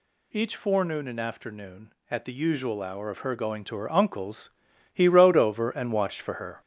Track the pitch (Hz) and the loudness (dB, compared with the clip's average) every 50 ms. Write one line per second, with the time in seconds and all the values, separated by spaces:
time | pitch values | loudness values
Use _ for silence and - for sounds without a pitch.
0 | _ _ _ _ _ _ - 208 226 - - - - 208 196 196 185 170 160 151 | _ _ _ _ _ _ -4 -4 -4 -4 -6 -6 -2 0 0 0 0 0 -2 -4
1 | 143 131 120 117 113 117 - - - 120 107 104 101 95 92 98 107 113 _ _ | -6 -6 -6 -4 -4 -6 -6 -8 -12 -12 -12 -10 -14 -14 -14 -18 -20 -20 _ _
2 | _ _ 139 147 - - 123 131 156 165 156 131 131 123 107 104 95 92 95 98 | _ _ -6 -6 -6 -8 -6 -2 0 0 0 0 -2 -4 -4 -4 -6 -6 -6 -8
3 | 107 107 98 - - 135 127 113 117 107 107 107 104 - 117 101 107 123 156 175 | -8 -8 -8 -6 -6 -6 -4 -4 -4 -4 -4 -6 -8 -8 -8 -8 -6 0 2 2
4 | 214 196 - 104 92 101 110 - - - _ _ _ _ _ _ _ _ _ - | 2 2 -2 -6 -8 -8 -8 -12 -14 -16 _ _ _ _ _ _ _ _ _ 4
5 | 180 180 175 180 185 185 180 156 117 107 104 110 117 120 - 143 123 120 113 107 | 4 8 10 10 8 10 8 6 4 4 2 -2 -4 -4 -4 -4 -4 -2 0 0
6 | 101 98 - - - - 101 - 101 90 87 - _ | 0 -2 -4 -8 -8 -8 -8 -8 -10 -12 -14 -16 _